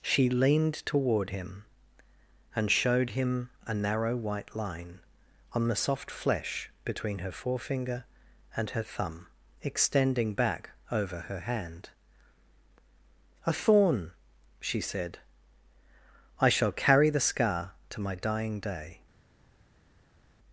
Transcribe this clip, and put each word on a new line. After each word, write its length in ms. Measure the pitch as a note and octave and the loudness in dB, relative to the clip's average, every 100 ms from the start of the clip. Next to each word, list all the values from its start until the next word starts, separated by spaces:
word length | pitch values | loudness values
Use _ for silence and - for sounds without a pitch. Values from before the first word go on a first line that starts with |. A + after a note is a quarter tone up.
She 280 | - - B2 | 0 2 4
leaned 440 | B2 C3 D3+ D#3 D3 | 4 6 6 4 0
toward 440 | - C#3+ C3 A2 G2 | -2 0 2 2 0
him 360 | G2 F2 F#2+ - - - - - - _ - _ | -6 -8 -12 -18 -20 -20 -20 -20 -20 _ -20 _
and 160 | - G#2+ | -2 0
showed 400 | - B2+ B2 B2 | 2 2 2 2
him 380 | A2+ B2+ B2+ B2 _ - | 0 -2 -2 -6 _ -6
a 60 | |
narrow 440 | G#2 G2+ A2 A2+ B2 | -2 0 0 0 0
white 380 | G#2+ G#2 - | -2 -4 -6
line 440 | A2 G#2 E2+ F2 F2 - _ _ _ - | -6 -6 -6 -10 -16 -20 _ _ _ -6
on 140 | A#2+ A#2 | 0 0
the 80 | |
soft 340 | A#2+ - C#3 - | 0 0 -2 -4
flesh 640 | - C#3 F#2 - - - _ | -2 0 0 -2 -8 -10 _
between 360 | - A2 A2 G2 | -8 -6 -6 -4
her 120 | F#2 | -6
forefinger 760 | - B2 B2+ - C3+ B2 B2 - - - - - | -6 -4 -4 -4 -4 -4 -6 -10 -20 -20 -20 -10
and 160 | - A2 | -6 -4
her 120 | A2+ | -4
thumb, 440 | A2 - F2+ E2 - _ _ - | -4 -4 -6 -6 -16 _ _ -10
extending 720 | C#3+ - - C#3+ C3+ A#2+ A2 | -6 -2 2 4 2 2 0
back 380 | G#2 A#2+ E2+ - - - | 0 0 0 -8 -20 -4
over 300 | A#2 F#2+ F2 - | -2 -2 -6 -8
her 140 | F#2+ | -8
hand. 480 | G#2+ A#2 F2 E2 - _ _ _ _ _ _ _ _ - _ _ _ _ _ _ - | -4 -4 -6 -12 -16 _ _ _ _ _ _ _ _ -20 _ _ _ _ _ _ -2
"A 60 | |
thorn," 600 | D3+ - G#3 G3 A#2 D#2+ - _ _ _ _ | 2 6 6 6 2 -2 -14 _ _ _ _
she 220 | - A2 | -4 -4
said. 380 | - G2+ F2 - - _ _ _ - - _ - - - _ - | -4 -4 -6 -8 -20 _ _ _ -20 -20 _ -20 -20 -20 _ 2
"I 100 | C3 | 4
shall 240 | - G#2+ | 4 0
carry 360 | - - C#3 D3+ | 0 4 6 6
the 100 | C#3+ | 2
scar 540 | - - A2+ F2 F2+ - - | -2 0 0 0 -4 -14 -12
to 120 | - | -6
my 140 | G2 | -4
dying 440 | F2+ A2 A2 A2 G#2+ | -2 -2 -2 -2 -4
day." 420 | G#2 F2 D#2 - _ _ _ _ _ _ _ _ _ _ _ _ _ _ - | -4 -6 -10 -16 _ _ _ _ _ _ _ _ _ _ _ _ _ _ -20